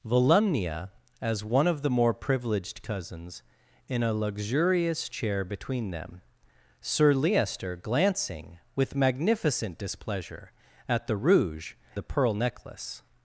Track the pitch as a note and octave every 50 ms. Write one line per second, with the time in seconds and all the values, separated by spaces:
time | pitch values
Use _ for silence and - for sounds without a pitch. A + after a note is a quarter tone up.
0 | - A2 A#2+ B2+ B2+ C3+ D#3+ G3+ A3 G#3 E3+ A2+ F2+ E2 D#2 D#2+ F2 F#2+ _ -
1 | _ _ _ _ - A#2 A2+ G2+ G#2+ G#2+ A#2 C3 D#3 F3 E3 D3 C#3 C#3+ B2+ A#2+
2 | A#2+ A#2 A2 - - - C3+ B2+ B2 A#2 G#2+ G2+ F2+ - - - - - G#2+ F#2+
3 | E2+ - F2+ E2 E2+ F2 - - _ _ _ _ _ _ _ _ _ - C3 A#2+
4 | A#2+ A2+ A2 G#2+ G#2+ G#2 G#2 G2+ G#2 G#2 B2 D3 E3+ F3+ F#3 F3+ E3+ E3 D#3+ -
5 | - - - - - G#2+ G2+ G2 F#2+ F2+ G2+ - - - C3 B2+ A2+ G2 F2+ D#2+
6 | D#2+ D#2+ - F2+ - _ _ _ _ _ _ _ _ _ _ _ - - - -
7 | D3+ D3 C#3+ C3+ C3+ F3+ G#3+ D#3+ A2 - - - - F#2 F2+ F2 - G#2 A#2 C#3
8 | F3+ G3+ F#3 - - - F2+ D#2 D#2+ E2+ E2+ - _ _ _ - C3+ - - C#3
9 | C3+ C3 B2+ B2+ D#3 G3+ A3+ G#3+ - D#3 - - A#2+ G2 E2+ - G#2 F#2 - -
10 | - - G#2 F#2+ E2+ - E2 E2 - - _ _ _ _ _ - - - B2 A2+
11 | - - A2+ G2 A2 D#3 G3+ E3+ A2 E2 D#2 D#2+ - - - _ _ - - G2+
12 | - - - D3 C3+ A#2 G#2 G#2 A#2 B2 - - - - - - - - - -
13 | _ _ _ _